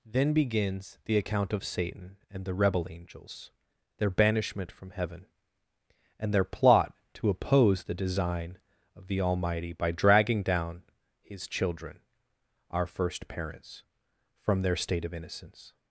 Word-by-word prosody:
Then 130 +7 +1
begins 105 -10 -1
the 110 - +2
account 100 0 -1
of 100 - -2
Satan 90 +2 -5
and 95 -1 -9
the 95 - -3
rebel 95 -3 +2
angels, 85 +1 -14 0.5
their 105 - +1
banishment 105 -2 +2
from 95 -1 -16
heaven, 90 0 -7 0.9
and 110 -1 -3
their 100 -2 +5
plot 95 - +5 0.2
to 110 - 0
oppose 100 -1 +4
the - - -5
design 90 -1 -3 0.4
of 90 - -19
the 95 0 -1
Almighty 85 -2 -1
by 85 -1 -1
dragging 105 +5 +5
down 85 -1 -2 0.4
his 100 -2 -11
children, 85 -4 -4 0.7
our 90 0 -1
first 90 0 -4
parents, - - -10 0.6
from 100 -3 +1
their 90 -1 +1
state 85 0 -2
of 85 - -7
innocence. 80 -1 -12
95 Hz, 140 wpm, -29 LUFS, 85-100 Hz, 0.9 s, their